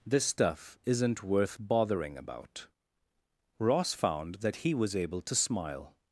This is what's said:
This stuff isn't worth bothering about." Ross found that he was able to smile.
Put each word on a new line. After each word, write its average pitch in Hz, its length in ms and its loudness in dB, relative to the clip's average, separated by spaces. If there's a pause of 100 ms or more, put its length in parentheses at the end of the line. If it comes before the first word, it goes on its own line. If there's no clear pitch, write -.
This 131 200 2
stuff - 600 0
isn't 120 380 0
worth 98 360 2
bothering 104 580 0
about." - 500 -12 (920)
Ross 131 340 4
found 82 440 -2
that 104 220 -2
he 165 160 0
was 110 220 0
able 87 260 -2
to - 140 -6
smile. 76 640 -4 (140)